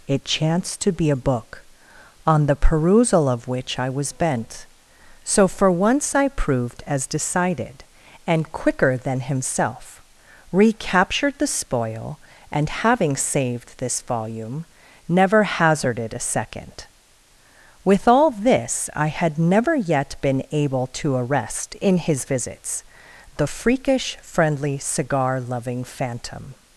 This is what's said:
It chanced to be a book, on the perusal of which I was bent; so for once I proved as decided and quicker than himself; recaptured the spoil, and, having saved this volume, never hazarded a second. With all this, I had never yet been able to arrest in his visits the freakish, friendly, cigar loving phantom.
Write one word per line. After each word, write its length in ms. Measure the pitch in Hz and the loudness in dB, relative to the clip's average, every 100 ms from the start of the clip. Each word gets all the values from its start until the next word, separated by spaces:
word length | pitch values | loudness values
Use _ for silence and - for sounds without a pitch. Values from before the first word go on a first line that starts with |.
| - | -2
It 180 | 139 | -4
chanced 560 | - - 156 170 - - | -2 -2 0 0 -2 -2
to 100 | 202 | -2
be 180 | 170 156 | 0 0
a 60 | |
book, 480 | 135 143 120 - - - - - - - _ | 2 0 -2 -4 -20 -20 -20 -20 -20 -20 _
on 220 | - 156 143 | 2 4 4
the 80 | |
perusal 760 | 139 - 156 165 214 240 180 139 | 6 6 6 6 6 6 4 4
of 180 | 123 123 | 0 -4
which 300 | 127 - - | -6 -6 -4
I 120 | 131 | -4
was 240 | 131 139 | -2 -6
bent; 540 | - 170 123 113 - - _ _ _ - - | -2 0 0 -6 -14 -20 _ _ _ -20 -16
so 240 | - - 185 | -2 2 2
for 240 | - 196 | 4 2
once 440 | 175 208 277 - | 4 2 2 0
I 120 | 277 277 | 0 0
proved 560 | - - 131 120 - - | 0 0 0 -2 -8 -6
as 180 | 143 | -4
decided 800 | - 156 - 180 180 147 104 - - - - - | -2 -4 -2 -2 0 -2 -6 -12 -20 -20 -20 -12
and 260 | - 160 156 | -2 0 -2
quicker 460 | - - - 139 127 | -2 -2 2 0 0
than 220 | 143 127 | -4 -4
himself; 840 | 127 135 - - 139 117 - - - _ - - - | -4 -4 -4 -2 -2 -4 -18 -20 -20 _ -20 -20 -2
recaptured 840 | 175 226 214 - 180 196 - 285 - | 4 4 2 0 2 2 0 -2 -2
the 80 | |
spoil, 760 | 294 - - 123 113 110 117 151 - - - | -4 -4 -4 -4 -4 -8 -10 -12 -18 -20 -6
and, 160 | 147 151 | -2 -2
having 480 | - 226 240 160 | 0 0 2 0
saved 600 | 135 - 151 127 120 - - | 0 -2 0 -2 -4 -10 -8
this 240 | 127 - | -6 -6
volume, 640 | - 117 110 113 110 143 165 - - - - | -4 -6 -4 -10 -8 -10 -12 -20 -20 -18 0
never 360 | 180 190 214 | 2 6 4
hazarded 720 | 196 - 165 156 135 117 113 | 2 2 2 2 0 -4 -8
a 100 | 120 | -6
second. 640 | - - 110 - - - - _ _ _ _ _ _ _ - - | -4 -4 -4 -12 -14 -18 -20 _ _ _ _ _ _ _ -20 -4
With 220 | 185 196 - | 2 4 6
all 240 | 254 311 | 6 4
this, 580 | 214 226 196 120 - - | 2 2 2 0 -6 -6
I 100 | - | -2
had 320 | 151 - 170 151 | -4 0 -2 2
never 380 | 165 196 247 | 2 2 2
yet 400 | 311 170 147 143 - | 0 0 0 -2 -4
been 200 | 139 135 - | 0 0 -2
able 360 | 151 147 131 127 | -2 0 -2 -4
to 220 | - 156 | -4 -2
arrest 600 | 127 120 139 110 - - | -2 0 -2 -2 -10 -10
in 220 | - 202 185 | -2 0 2
his 280 | 165 139 | 0 -2
visits 580 | - 131 - 73 - - - - - - - - | -2 -4 -4 -10 -10 -10 -12 -20 -20 -20 -18 -4
the 80 | |
freakish, 720 | 147 - 233 262 277 262 - - | -4 0 0 0 0 -2 -2 -12
friendly, 560 | - - 156 139 143 139 | -6 0 0 0 -4 -4
cigar 640 | - - 135 139 127 131 | -4 -4 -2 0 0 -2
loving 420 | 123 123 123 123 | -4 -6 -6 -8
phantom. 720 | 127 - 131 117 - - - - _ | -8 -8 -6 -6 -12 -14 -16 -20 _